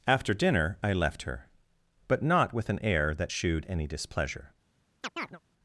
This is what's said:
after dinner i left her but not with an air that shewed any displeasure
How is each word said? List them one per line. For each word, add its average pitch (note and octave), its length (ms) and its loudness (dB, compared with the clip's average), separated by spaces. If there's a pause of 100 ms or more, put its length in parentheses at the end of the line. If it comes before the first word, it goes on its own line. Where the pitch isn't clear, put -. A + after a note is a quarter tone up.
after B2+ 260 2
dinner G2+ 480 2
i G2+ 120 0
left D#2+ 300 0
her B1 240 -8 (600)
but C3 160 2
not D#3+ 300 4
with A2+ 160 -2
an G#2 100 0
air D#2 360 2
that E2 180 -4
shewed D#2+ 360 0
any D#2+ 200 -2
displeasure - 640 -6 (1120)